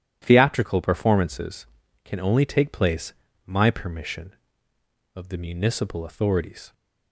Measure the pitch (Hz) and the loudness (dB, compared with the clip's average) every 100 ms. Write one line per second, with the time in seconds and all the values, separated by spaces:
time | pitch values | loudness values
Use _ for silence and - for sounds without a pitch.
0 | _ _ - 123 143 - 107 95 90 90 | _ _ 6 6 6 2 -2 -2 0 0
1 | 113 104 87 - 87 - - _ _ _ | 4 4 2 -4 -10 -10 -20 _ _ _
2 | - 95 92 120 143 - 143 - 92 80 | -10 -4 0 2 2 0 -2 0 0 0
3 | - _ _ _ - 95 113 - 92 82 | -8 _ _ _ -6 2 2 2 -10 -10
4 | 73 - 92 _ _ _ _ _ _ _ | -10 -12 -14 _ _ _ _ _ _ _
5 | _ 95 90 92 85 87 110 - 101 85 | _ -16 -10 -8 -8 -2 -2 -2 -6 -6
6 | 82 - 104 92 80 - - _ _ _ | -10 -2 2 2 -2 -14 -20 _ _ _
7 | _ | _